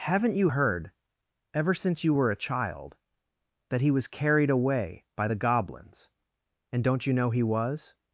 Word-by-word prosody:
Haven't 200 +4 +2
you 195 -2 +4
heard 135 - 0 0.6
ever 155 +5 +1
since 175 -3 -2
you 155 -2 +4
were 135 -4 +3
a 100 - -1
child, - - -5 0.7
that 125 - -1
he 145 - +3
was 135 -3 +1
carried 150 0 +2
away 130 -6 0
by 105 - -1
the 110 0 -1
goblins, 120 -4 -2 0.6
and 120 -1 0
don't 130 +2 0
you 135 - +2
know 125 -1 +1
he 120 +1 +1
was? 115 +7 -2
130 Hz, 170 wpm, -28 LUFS, 120-150 Hz, 0.7 s, you